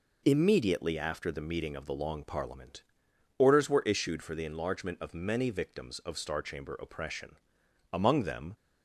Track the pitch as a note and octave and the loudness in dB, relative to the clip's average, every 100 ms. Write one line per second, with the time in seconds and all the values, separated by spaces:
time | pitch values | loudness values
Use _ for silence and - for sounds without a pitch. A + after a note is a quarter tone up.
0 | _ _ - C#3+ F3+ G#3+ G#2 E2+ D#2+ D#2 | _ _ 4 6 6 4 4 2 0 -2
1 | D2+ - F2+ D2+ D#2 E2+ D#2 C#2 C#2+ C#2+ | -4 -2 -4 -4 -4 -4 -4 -6 -6 -4
2 | D2+ D2+ D2 D#2 B1+ B1+ B1+ - _ _ | -4 -6 -6 -6 -6 -10 -16 -20 _ _
3 | _ _ _ _ C3 D3 C#3 C#3+ - G2+ | _ _ _ _ 8 8 6 2 4 2
4 | - D#2+ - D#2+ D#2 D#2+ E2+ F#2+ F2+ E2+ | 0 -6 -6 -6 -4 -4 -4 -2 -6 -6
5 | D#2+ E2 F#2 A#2 B2+ F#2 D#2 C#2+ B1+ B1 | -8 -6 -2 0 0 -2 -6 -8 -12 -10
6 | - E2+ - D2+ - C#2+ C#2+ D2 - - | -10 -8 -4 -4 -4 -10 -8 -10 -10 -8
7 | D#2 - - - _ _ _ _ _ F#2 | -6 -6 -12 -20 _ _ _ _ _ 2
8 | G#2 D3+ F2 A#1+ D#2 G#2+ _ _ | 4 4 0 -6 -10 -14 _ _